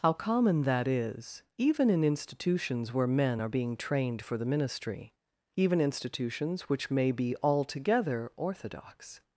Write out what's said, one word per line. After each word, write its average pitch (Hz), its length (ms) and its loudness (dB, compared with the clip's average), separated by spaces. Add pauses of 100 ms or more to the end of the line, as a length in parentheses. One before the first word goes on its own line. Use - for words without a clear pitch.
How 160 120 4
common 214 500 2
that 127 240 2
is, 117 560 -4 (160)
even 269 320 4
in 165 120 4
institutions 147 880 0
where 127 140 2
men 127 360 2
are 110 80 -2
being 120 280 -2
trained 127 460 -2
for 117 160 -4
the 117 80 -2
ministry, 123 680 -4 (440)
even 180 240 4
institutions 143 920 -4
which 139 220 0
may 131 180 2
be 123 320 0
altogether 143 960 0
orthodox. - 840 -10 (160)